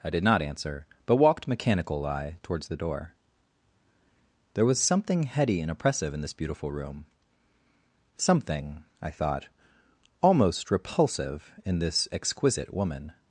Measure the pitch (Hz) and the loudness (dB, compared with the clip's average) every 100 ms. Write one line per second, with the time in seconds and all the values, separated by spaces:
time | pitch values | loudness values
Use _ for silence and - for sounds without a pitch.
0 | 85 85 101 101 73 71 78 71 - _ | -2 0 4 4 2 -6 -8 -8 -12 _
1 | - 123 151 156 - 120 123 95 - 73 | 2 6 6 4 -4 -2 0 0 0 -4
2 | 71 71 73 85 - 85 - 80 85 71 | -2 -4 -6 -10 -6 -6 -4 -6 -4 -6
3 | 85 _ _ _ _ _ _ _ _ _ | -10 _ _ _ _ _ _ _ _ _
4 | _ _ _ _ _ - 117 131 - 185 | _ _ _ _ _ 2 2 4 2 0
5 | - 180 143 143 131 90 80 80 135 - | 2 0 0 0 0 0 -2 0 0 0
6 | 78 73 73 - 78 78 73 73 71 71 | -4 -4 -8 -6 -6 -6 -6 -6 -8 -12
7 | 73 _ _ _ _ _ _ _ _ _ | -18 _ _ _ _ _ _ _ _ _
8 | _ - - 175 - 73 73 76 - _ | _ -4 2 2 2 -6 -6 -12 -16 _
9 | 82 - 76 69 - _ _ _ _ _ | -12 -2 -2 -2 -8 _ _ _ _ _
10 | _ _ 185 175 95 - - 98 - - | _ _ 4 6 4 2 -2 -2 0 2
11 | 147 - 67 73 - - - 87 82 - | 2 0 -6 -8 -12 -12 -4 0 0 -2
12 | - 82 - - 139 - - - 95 69 | -4 -6 -6 0 0 0 -6 -4 -4 -4
13 | 73 - _ | -12 -18 _